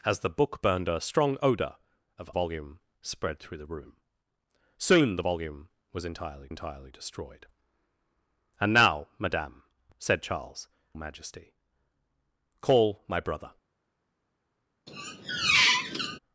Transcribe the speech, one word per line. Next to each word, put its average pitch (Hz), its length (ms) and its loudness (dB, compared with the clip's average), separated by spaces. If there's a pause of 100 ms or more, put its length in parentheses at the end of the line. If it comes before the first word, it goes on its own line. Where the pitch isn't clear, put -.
As 104 160 0
the 107 120 -2
book - 320 -2
burned 92 260 2
a 85 100 0
strong 143 440 2
odor 113 320 0 (420)
of 80 140 -14
volume 82 480 -4 (220)
spread - 380 -6
through - 200 -14
the 76 80 -14
room. 76 260 -12 (840)
Soon 147 360 6
the 85 80 -2
volume 82 480 -4 (240)
was 85 140 -6
entirely 78 420 -10
entirely 73 440 -12
destroyed. - 560 -12 (1120)
"And 104 140 2
now, 90 340 6 (120)
madame," 80 440 -4 (380)
said 90 240 0
Charles, - 440 -8 (280)
majesty, 78 580 -14 (1040)
"call 110 480 4
my 85 140 -2
brother." 80 300 -6 (2750)